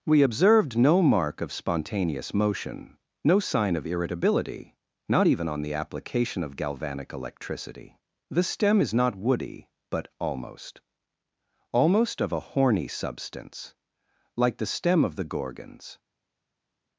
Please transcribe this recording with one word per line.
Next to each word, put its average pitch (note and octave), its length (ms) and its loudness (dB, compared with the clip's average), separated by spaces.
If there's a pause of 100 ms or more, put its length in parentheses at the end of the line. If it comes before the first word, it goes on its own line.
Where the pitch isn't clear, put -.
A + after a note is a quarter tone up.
We D3+ 200 6
observed C#3 560 4
no D#3 240 6
mark F#2 400 2
of D#2+ 100 -4
spontaneous E2 800 -2
motion, G2+ 640 -2 (260)
no E3+ 160 4
sign G#2+ 380 0
of D2 100 -4
irritability, F2 880 -2 (360)
not E3+ 180 4
even E2+ 220 2
on D2+ 160 -2
the D2 100 -4
application D#2 720 -4
of C#2 120 -8
galvanic C#2+ 580 -6
electricity. - 840 -10 (320)
The F3 140 0
stem G#3 360 2
is A2+ 160 2
not B2 220 2
woody, F#2 540 -4 (200)
but E2 200 -4 (100)
almost B1+ 640 -8 (880)
almost F3+ 500 2
of F2 100 0
a D#2 240 -4
horny A2+ 320 2
substance, - 880 -10 (600)
like A#2+ 220 0
the A2 80 -2
stem E3+ 380 2
of E2 120 -2
the F2 100 -4
Gorgons. B1+ 720 -8 (1000)